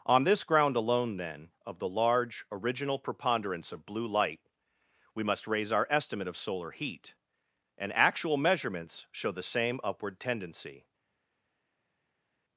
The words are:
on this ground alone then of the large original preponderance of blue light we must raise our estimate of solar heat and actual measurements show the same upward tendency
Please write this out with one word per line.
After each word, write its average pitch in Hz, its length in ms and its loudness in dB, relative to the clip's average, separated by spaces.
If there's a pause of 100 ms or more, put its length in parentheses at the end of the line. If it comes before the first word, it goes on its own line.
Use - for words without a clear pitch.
on 127 180 6
this 190 200 4
ground 147 320 4
alone 117 420 2
then 80 340 -8 (140)
of 95 140 -10
the 98 100 -2
large 117 600 2
original 131 460 -4
preponderance 104 720 -2
of 78 140 -12
blue 110 220 -4
light 101 320 2 (760)
we 110 100 -4
must 101 240 0
raise 107 240 0
our 107 180 4
estimate 113 380 0
of 87 80 -6
solar 90 360 -6
heat - 420 -10 (640)
and 101 160 -6
actual 151 420 2
measurements 135 760 0
show - 200 -4
the 90 120 -6
same 120 400 -2
upward 101 360 -4
tendency 85 680 -8 (1700)